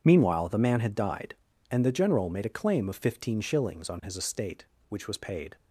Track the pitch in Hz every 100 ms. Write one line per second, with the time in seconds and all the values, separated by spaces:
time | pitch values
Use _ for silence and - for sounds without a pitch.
0 | 160 175 98 82 85 107 123 120 110 104
1 | 101 73 - - _ _ _ 123 127 127
2 | 196 135 90 90 107 - 214 175 98 95
3 | 117 - - 110 104 151 113 82 - 87
4 | 92 92 - - 101 80 - _ _ 104
5 | - 98 - 90 73 - _